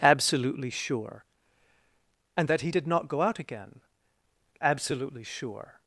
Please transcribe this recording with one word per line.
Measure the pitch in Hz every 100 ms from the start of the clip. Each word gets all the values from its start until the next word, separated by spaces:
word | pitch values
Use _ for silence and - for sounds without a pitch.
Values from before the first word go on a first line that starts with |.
"Absolutely | 147 143 - 143 127 135 127
sure." | - - 127 110 110 _ _ _ _ _ _ _ _ _ _ _
"And | - 151
that | 156
he | 165
did | 175 151
not | 170 -
go | 143
out | 190 220
again?" | 151 113 95 - _ _ _ _ _ _ _ _
"Absolutely | 147 147 - 139 139 123
sure." | 110 - 127 104 - -